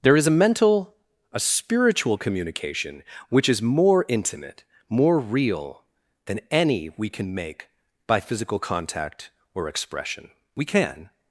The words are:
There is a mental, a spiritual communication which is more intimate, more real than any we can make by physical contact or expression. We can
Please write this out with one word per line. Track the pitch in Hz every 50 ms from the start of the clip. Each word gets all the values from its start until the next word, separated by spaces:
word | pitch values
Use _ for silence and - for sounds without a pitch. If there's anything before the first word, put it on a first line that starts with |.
| -
There | 131 143
is | 156 147
a | 165
mental, | 156 165 190 220 233 - 233 214 214 202 185 - _ _ _ _ _ _ _ _
a | - 104
spiritual | - - - - - - 226 240 247 233 214 - - 120 107
communication | 98 - 113 98 92 87 82 80 - - 76 71 - - 76 73 69 - - - - - _
which | 117 131 -
is | - 123 104
more | 113 117 135 156 180 196 190 185 -
intimate, | - 123 110 95 - - 73 73 67 - - _ _ _ _ _ _
more | 110 120 143 165 175 156
real | 123 104 113 135 139 113 95 78 71 69 67 - _ _ _ _ _ _ _ _ _
than | - 101 107 _ _
any | 151 156 175 151 127 92 78 80 -
we | - 107
can | 104 - - 104 92 95
make | 95 87 78 73 - - _ _ _ _ _ _ _ _
by | - 113 104
physical | - - 120 104 113 - 104
contact | 98 - - 95 87 85 - - 87 76 76 - - - - _ _ _ _ _
or | 95 82 76
expression. | - - - _ 71 69 - - - - - - _ _ _ _ _
We | - 151
can | - - 202 170 76 69 78 82 - _ _ _ _